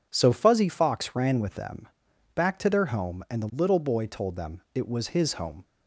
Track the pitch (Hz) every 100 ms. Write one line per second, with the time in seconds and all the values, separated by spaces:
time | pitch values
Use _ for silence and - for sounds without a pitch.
0 | _ - 127 123 214 226 190 - 160 117
1 | - 123 131 131 101 - 52 - - _
2 | _ _ _ - 180 190 202 202 170 110
3 | 90 90 - 117 110 123 185 185 143 113
4 | 110 - 98 90 80 82 _ 131 107 120
5 | 113 175 160 - 82 73 - _